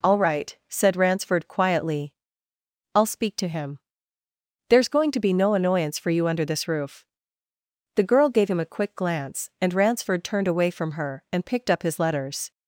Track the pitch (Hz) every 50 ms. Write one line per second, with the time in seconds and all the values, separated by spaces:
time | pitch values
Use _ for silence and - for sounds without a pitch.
0 | - 185 202 202 196 170 151 147 - - - _ _ _ - - - 196 180 180
1 | 185 185 185 190 - - 185 175 165 _ - - 185 185 175 156 - 160 151 147
2 | 147 143 _ _ _ _ _ _ _ _ _ _ _ _ _ _ _ _ _ 208
3 | 220 - - _ 233 208 _ - 190 175 160 165 147 139 143 - _ _ _ _
4 | _ _ _ _ _ _ _ _ _ _ _ _ _ _ 233 254 247 - - 294
5 | 311 302 269 247 202 196 180 180 190 208 214 190 180 180 185 185 160 147 - -
6 | - 175 165 170 165 165 165 160 156 143 156 - - - 160 151 143 135 - -
7 | _ _ _ _ _ _ _ _ _ _ _ _ _ _ _ _ _ _ _ -
8 | 196 185 240 269 294 285 240 226 202 190 190 170 165 _ - - 202 202 _ -
9 | 185 175 170 151 139 135 - - - - _ _ 190 180 175 190 196 220 240 -
10 | - - 185 180 - - - 202 196 185 170 175 175 180 - - 170 160 147 165
11 | 151 139 135 135 _ _ - 175 - - 247 240 _ - 180 - - 165 156 -
12 | 170 160 156 143 135 139 151 - - - _ _ _